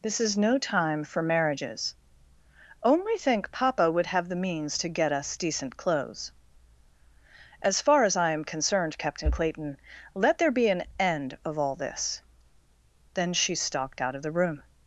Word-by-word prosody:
This 220 +1 -1
is 220 -3 +2
no 215 +5 +4
time 165 - 0
for 165 +3 -4
marriages. 165 - 0 0.9
Only 355 - +3
think, 250 - 0
papa 245 -10 +3
would 175 +1 +1
have 180 -1 -1
the 180 - -4
means 165 -6 -3
to 170 - -1
get 160 -2 0
us 140 0 -2
decent 150 -7 -3
clothes. - - -3 1.3
As 195 -1 +3
far 290 -4 +6
as 195 - +3
I 170 -2 +3
am 155 -1 -4
concerned, 160 +1 0
Captain 145 -1 -3
Clayton, 155 -3 -3 0.4
let 315 - +3
there 325 -3 +4
be 245 -3 +3
an 190 -3 +1 0.2
end 155 -8 0
of 155 -1 -6
all 140 -2 0
this." - - -4 0.9
Then 180 -1 -1
she 175 0 +3
stalked 130 -3 -2
out 130 +1 -2
of 140 - -9
the 155 - -5
room. 170 -3 -1
170 Hz, 165 wpm, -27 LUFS, 150-205 Hz, 1.3 s, far